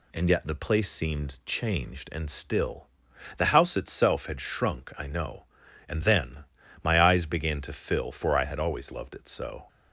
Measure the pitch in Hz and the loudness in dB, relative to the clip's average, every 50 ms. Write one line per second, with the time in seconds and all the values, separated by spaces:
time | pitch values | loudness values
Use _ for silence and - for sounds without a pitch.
0 | _ _ - 82 87 87 87 82 - 80 78 - - - 110 110 104 - - - | _ _ -4 0 4 4 4 2 2 -4 -6 -6 0 2 2 2 2 0 0 0
1 | 82 80 76 73 73 67 - - _ - - - 120 113 95 80 62 57 60 - | -2 -2 -2 -2 -4 -6 -8 -12 _ -4 -4 -2 0 -2 -2 -2 -4 -6 -10 -12
2 | - - - 80 80 76 - - - _ 110 101 73 60 55 - - _ _ _ | -12 -8 -8 -6 -4 -2 -2 -2 -2 _ 0 0 0 -2 -4 -12 -16 _ _ _
3 | _ _ _ - - - - - - - - 151 175 175 - 98 82 - - - | _ _ _ -20 -18 -18 -2 0 2 6 6 6 6 6 0 -2 0 0 2 4
4 | 117 101 85 - - - 76 65 - - - - 127 104 76 65 - - - - | 4 4 4 0 -2 -8 -6 -6 -4 -6 -2 -2 -2 -2 -2 -4 -10 -16 -12 -10
5 | 73 69 73 85 78 65 52 - _ _ _ _ - - - - - - - 80 | -8 -4 -4 -4 -4 -4 -8 -14 _ _ _ _ -20 -20 -20 -20 -10 -6 -4 0
6 | 78 107 107 87 - - 60 - - _ _ _ _ - - - - 80 82 82 | 4 4 4 4 2 -4 -12 -18 -20 _ _ _ _ -20 -20 -4 0 2 6 6
7 | 85 90 92 90 82 76 - 82 76 80 76 73 69 - 73 - - - 87 71 | 6 6 6 4 2 0 -4 -2 -2 -2 -2 -4 -6 -8 -10 -10 -4 -2 -2 -2
8 | 62 64 - - - 80 71 69 67 67 71 69 78 85 78 64 - - 64 60 | -2 -4 -6 -2 0 2 2 2 2 0 -2 -2 -2 -2 -2 -4 -6 -8 -8 -10
9 | 60 - - - _ - - - 67 55 53 53 - - _ _ _ _ | -10 -10 -14 -12 _ -10 -8 -6 -6 -8 -8 -12 -14 -20 _ _ _ _